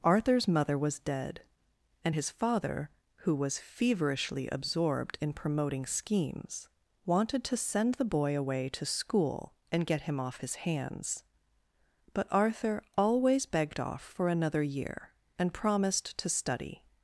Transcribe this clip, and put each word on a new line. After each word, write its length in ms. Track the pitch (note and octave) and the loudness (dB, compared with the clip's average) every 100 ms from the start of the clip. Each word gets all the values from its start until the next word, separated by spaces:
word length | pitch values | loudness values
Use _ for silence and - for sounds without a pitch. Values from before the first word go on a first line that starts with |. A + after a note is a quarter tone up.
Arthur's 440 | E3+ G3+ C4 B3+ A3+ | 6 4 6 4 6
mother 300 | D#3+ C#3+ C#3+ | 4 4 2
was 220 | D3+ D3 | 0 -2
dead, 420 | - C3+ C3 - - _ _ _ _ _ | -2 -2 -4 -8 -16 _ _ _ _ _
and 120 | E3 | -2
his 160 | D#3 - | 0 -4
father, 600 | - A#3 A3+ - - D3+ _ _ _ | -2 0 0 0 -4 -6 _ _ _
who 120 | - C#3+ | 0 0
was 240 | C#3 - | 0 -4
feverishly 880 | - - A#3+ G#3 D3 C3+ - C3+ C3 | -10 0 0 2 2 0 -4 -4 -4
absorbed 680 | C3+ C3+ D#3+ E3 B2+ A#2+ - | -4 -2 0 2 0 -4 -4
in 140 | D3 | -4
promoting 520 | D3 D3+ D3 C#3+ C3+ C3 | -2 -2 0 0 -2 -4
schemes, 840 | - - G#3 C#3+ - - - - _ _ _ F#3+ | -6 0 0 0 -4 -10 -14 -16 _ _ _ 0
wanted 380 | F3 A3+ C4+ | 2 2 -2
to 140 | - B3 | -2 -4
send 380 | - G3+ A#3 B3 | 0 0 0 0
the 100 | A#3+ | 0
boy 320 | D3+ C#3+ C#3+ | 2 2 0
away 320 | C3+ C3 C3 | 0 -2 -4
to 160 | - C#3+ | -6 -6
school 680 | - - G#3+ D3 - - _ _ | -6 0 2 2 -2 -10 _ _
and 140 | E3+ E3 | -2 2
get 160 | D#3 | 0
him 180 | - C#3+ | 0 -4
off 200 | B2+ - | -4 -6
his 240 | C3 - | -8 -6
hands; 600 | F3 D#3 C3 - - - _ _ _ _ _ _ _ _ _ | -4 -2 -4 -8 -8 -10 _ _ _ _ _ _ _ _ _
but 140 | - - | -4 0
Arthur 500 | F#3+ A3 A3 A3 G#3 _ - | 2 2 0 -2 -2 _ 2
always 480 | G3+ B3 B3+ C4+ - | 4 4 4 2 2
begged 320 | D#3+ D3+ - | 0 0 -2
off 220 | - - | -6 -8
for 300 | - - F3 | -12 0 2
another 340 | E3+ D#3+ D#3 | 2 2 2
year 480 | D3 C#3 - - - _ _ - | 0 -2 -6 -8 -12 _ _ -2
and 140 | F3+ | -2
promised 680 | - G#3+ G#3 G3 F#3 - - | 0 0 2 2 0 -4 -8
to 120 | F3+ | -4
study. 560 | - - B2+ C#2 - _ _ | -2 -2 -4 -6 -14 _ _